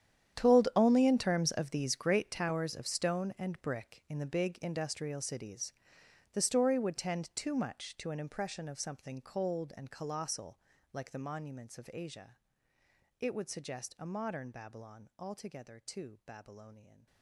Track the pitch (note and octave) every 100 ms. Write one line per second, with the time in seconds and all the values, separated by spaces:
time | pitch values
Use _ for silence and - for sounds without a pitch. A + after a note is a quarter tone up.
0 | _ _ _ - A#3+ B3 A3 G3 A#3 B3
1 | C4 B3+ - F3 E3 - C#3+ D3 C#3 -
2 | E3 G#3 - - E3+ D#3+ D#3+ - - -
3 | F3 F3+ F#3+ - F#3 E3+ D3 A#2 - -
4 | _ D3 C#3+ E3+ F3+ F3 F3 D#3+ D#3 -
5 | D3+ C#3+ - C3 A2 G2 - _ _ -
6 | - - _ G3+ - B3 B3+ C4 G3+ E3+
7 | F#3 E3+ E3 - D4 C#4+ C#3 - - -
8 | E3 D3+ D3+ - G3 - D#3 C#3 D#3+ C#3
9 | C3+ C3 - F#3+ F#3 E3+ D3+ - C3+ -
10 | D3+ D3+ D#3+ - F#2+ - _ _ _ C#3
11 | B2+ C3+ C3+ D#3 D3+ C3 A#2 - A#2+ -
12 | E3+ A#2 F#2+ A#2+ _ _ _ _ _ _
13 | _ _ B3 G#3+ F3+ - D3 B2+ - -
14 | D#3+ G3+ A3+ E3 B2+ A#2+ A2 A2 A2 A2
15 | G#2 - F#3 G#3 G3+ C#3+ A#2 A2+ - G3+
16 | C#3 G#2+ - A2 G#2+ G#2 G#2+ G#2+ G#2+ G#2+
17 | A2+ _